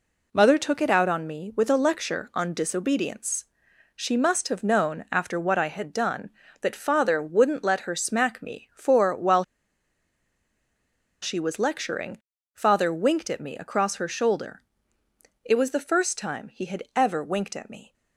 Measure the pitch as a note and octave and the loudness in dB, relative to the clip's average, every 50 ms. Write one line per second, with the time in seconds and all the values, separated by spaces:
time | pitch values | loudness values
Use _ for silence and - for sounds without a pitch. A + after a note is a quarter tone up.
0 | _ _ _ _ _ _ _ G3 G#3 A#3+ D4 D#4 - - C#4+ - D4+ C#4 G3+ F#3 | _ _ _ _ _ _ _ 6 8 8 8 4 2 -2 0 0 2 2 4 4
1 | F#3 F#3 E3+ E3 D#3+ D#3 D3+ D3+ F3 G3+ A3 - A3 A3 C#4 C4+ C4+ D4+ D#4+ D#4+ | 4 2 0 -2 -4 -8 -8 -10 -10 -6 -2 -2 2 2 2 4 4 2 0 0
2 | - - - - - - - F3 F3 F3 E3 E3+ D#3+ - - F3+ F#3 C4+ C#4 - | -6 -6 -6 -6 -8 -6 -4 -4 -4 -2 -2 -4 -4 -2 -4 -2 0 0 0 0
3 | E3+ C#3+ - - - - - - - _ _ _ _ _ _ _ _ _ _ - | -2 -4 -6 -8 -8 -6 -6 -6 -8 _ _ _ _ _ _ _ _ _ _ -10
4 | - - A#3+ A#3+ C4+ E4+ F#4 - - - B3+ F#3 - G3+ A3+ G#3+ E3 D3+ D#3 D#3+ | -4 -2 0 2 2 2 0 0 -2 -4 -6 -2 0 2 2 2 2 0 -4 -8
5 | - _ - F3+ F3 - F3 E3+ E3+ F3+ F#3+ F#3 D#3+ D3+ - F3+ G#3 D3+ - A3+ | -8 _ -4 -4 -2 -2 -4 -2 0 0 0 0 0 -2 -4 -8 -10 -6 -4 -2
6 | A#3 F#3+ B2+ - - - _ _ - - - _ - F#3 - - - - C#4+ D#4 | -2 -2 -2 -6 -10 -16 _ _ -20 -20 -14 _ -4 -4 -4 -2 -2 0 2 2
7 | C4 F#3 E3 D3+ D3+ D#3 E3 G3+ B3+ C4+ D4+ - - F#3+ F#3+ F#3+ - F#3 F3 E3 | 4 2 2 0 -2 0 4 4 4 4 2 -2 0 -2 -2 0 -2 -6 -6 -4
8 | - - A3 A3+ B3+ B3 A3 - - - - - - _ _ - - - C4+ A#3 | -4 -2 0 0 0 0 -2 -8 -14 -14 -14 -14 -16 _ _ -6 2 4 4 6
9 | G3+ F#3 E3 - F3 F#3 F#3 F#3 F3+ _ _ _ _ _ _ _ _ _ _ _ | 4 2 0 0 4 4 4 4 4 _ _ _ _ _ _ _ _ _ _ _
10 | _ _ _ _ _ _ _ _ _ _ _ _ _ _ _ _ _ _ _ _ | _ _ _ _ _ _ _ _ _ _ _ _ _ _ _ _ _ _ _ _
11 | _ _ _ _ - - - F3 D#3+ D#3+ D#3+ - A3 C#4+ D#4 - - - - - | _ _ _ _ -10 -6 -4 -2 -2 -2 -2 0 -2 -2 -2 -4 -6 -6 -6 -6
12 | - - G#3 - _ _ _ _ _ _ _ - - G#3+ G#3 G3 F3+ E3+ E3 D#3+ | -6 -10 -12 -16 _ _ _ _ _ _ _ 0 4 4 4 6 4 0 0 2
13 | F#3+ C4+ E4 D#4+ - - - - D#3 C#3+ - - - - - G3+ G3 G3+ - - | 2 2 2 0 -2 -6 -8 -8 -8 -12 -12 -12 -14 -4 0 0 0 0 -2 -6
14 | - - - - A#3+ A#3 G3+ D#3 - - - - _ _ _ _ _ _ _ _ | -6 -6 -4 0 2 2 2 0 -4 -12 -14 -18 _ _ _ _ _ _ _ _
15 | _ _ _ _ _ _ _ _ _ - A3 A#3 C4 C4 - C#4+ - - E4+ F4+ | _ _ _ _ _ _ _ _ _ 0 2 2 2 0 0 -4 -2 0 0 0
16 | F4+ - - - G#3 F3 C#3+ - - - _ _ F#3 E3 G3 F3+ - _ _ - | 0 0 -4 -6 -6 -6 -6 -8 -10 -14 _ _ -8 -8 -8 -10 -10 _ _ 0
17 | C4 A#3 F3 D#3 D3 C#3+ F#3 G3+ G3 - - - - - - - - _ _ _ | 2 2 0 -4 -4 -2 -2 -4 -2 -4 -8 -12 -12 -14 -18 -20 -20 _ _ _
18 | _ _ _ | _ _ _